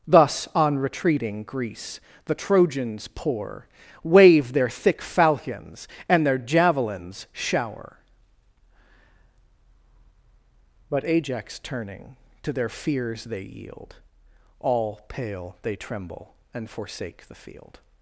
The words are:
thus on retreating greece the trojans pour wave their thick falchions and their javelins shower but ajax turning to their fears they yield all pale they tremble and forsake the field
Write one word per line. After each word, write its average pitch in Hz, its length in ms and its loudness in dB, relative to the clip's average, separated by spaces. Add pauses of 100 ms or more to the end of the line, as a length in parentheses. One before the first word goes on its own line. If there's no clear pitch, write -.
thus 156 480 6
on 151 220 2
retreating 131 640 -2
greece 120 560 -10 (260)
the 156 100 -2
trojans 135 720 2
pour 104 600 -6 (360)
wave 165 500 8
their 131 160 2
thick - 320 0
falchions 135 880 -2 (220)
and 165 160 4
their 135 120 2
javelins 123 920 0
shower - 680 -6 (3000)
but 139 140 -2
ajax 143 560 -4
turning 107 560 -12 (280)
to 151 80 -6
their 117 180 -4
fears 120 540 -6
they 107 180 -8
yield - 540 -16 (640)
all 113 480 -2
pale 98 540 -8
they 107 140 -4
tremble - 580 -12 (200)
and 113 160 -10
forsake - 580 -12
the - 60 -20
field - 460 -20 (220)